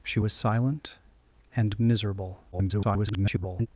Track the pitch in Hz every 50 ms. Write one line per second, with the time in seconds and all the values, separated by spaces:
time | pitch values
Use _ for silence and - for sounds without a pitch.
0 | - - - 113 104 107 - - - 110 107 117 123 131 147 156 - - - -
1 | _ - _ _ _ _ _ _ _ _ - 123 110 104 101 101 113 117 117 104
2 | 107 104 98 101 95 92 92 - - - - 90 98 95 98 104 98 113 101 101
3 | 104 101 101 95 98 98 - 98 90 92 92 - 117 - -